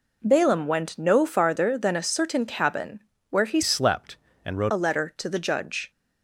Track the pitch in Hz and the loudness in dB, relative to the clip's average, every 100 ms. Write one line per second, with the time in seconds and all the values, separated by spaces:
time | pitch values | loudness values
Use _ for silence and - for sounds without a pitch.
0 | _ _ 214 285 339 170 147 160 165 - | _ _ 2 4 4 2 0 -2 -4 -2
1 | 160 226 311 - 165 160 190 262 202 170 | 4 4 4 2 2 2 -2 0 -2 -2
2 | 170 - 320 277 233 - 147 - - 214 | -4 -2 0 -2 -2 0 -2 -2 -10 -14
3 | _ _ _ 185 220 320 302 - 127 87 | _ _ _ 0 2 0 0 2 2 0
4 | - - _ _ - 95 104 180 170 156 | -6 -20 _ _ -8 -2 0 0 0 -2
5 | 156 - 156 180 175 143 - - - _ | -4 -8 -6 -4 -2 -4 -4 -10 -10 _
6 | _ _ | _ _